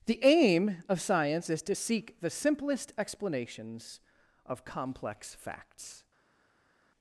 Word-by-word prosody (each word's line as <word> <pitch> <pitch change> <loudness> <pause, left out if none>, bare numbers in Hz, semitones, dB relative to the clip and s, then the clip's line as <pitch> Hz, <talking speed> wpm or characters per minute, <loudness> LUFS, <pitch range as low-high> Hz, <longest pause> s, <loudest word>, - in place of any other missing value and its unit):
The 230 +3 0
aim 210 - +6
of 190 -5 0
science 165 -2 +1
is 160 -1 -1
to 195 +1 -2
seek 225 +2 -3
the 165 - -2
simplest 285 - -1
explanations 125 - -7 0.5
of - - -8
complex 130 -5 -9
facts. - - -14
185 Hz, 110 wpm, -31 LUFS, 145-225 Hz, 0.5 s, aim